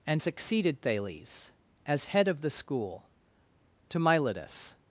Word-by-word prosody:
and 155 +1 +1
succeeded 170 - 0
Thales 100 -7 -4 0.3
as 145 -1 0
head 200 0 +4
of 165 -6 0
the 150 -1 -1
school 130 -5 -6 0.8
to 170 - -2
Miletus. 165 -4 +1
155 Hz, 120 wpm, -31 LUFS, 135-170 Hz, 0.8 s, head